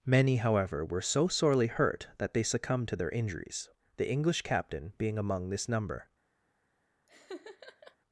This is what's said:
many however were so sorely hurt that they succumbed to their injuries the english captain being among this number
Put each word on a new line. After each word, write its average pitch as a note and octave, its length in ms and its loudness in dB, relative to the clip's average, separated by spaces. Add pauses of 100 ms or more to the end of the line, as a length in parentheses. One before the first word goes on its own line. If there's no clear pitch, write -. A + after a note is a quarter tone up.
many C3 320 6
however G2 460 2
were F2+ 200 -2
so D#3 240 2
sorely C#3 400 4
hurt - 400 0 (100)
that - 160 -4
they A#2 80 2
succumbed B2 460 -2
to - 80 -2
their F2+ 160 -2
injuries - 580 -6 (280)
the - 120 0
english D3+ 320 0
captain E2+ 560 -4
being G#2+ 220 0
among F#2+ 320 -2
this G2+ 180 -4
number G#2+ 400 -4 (2000)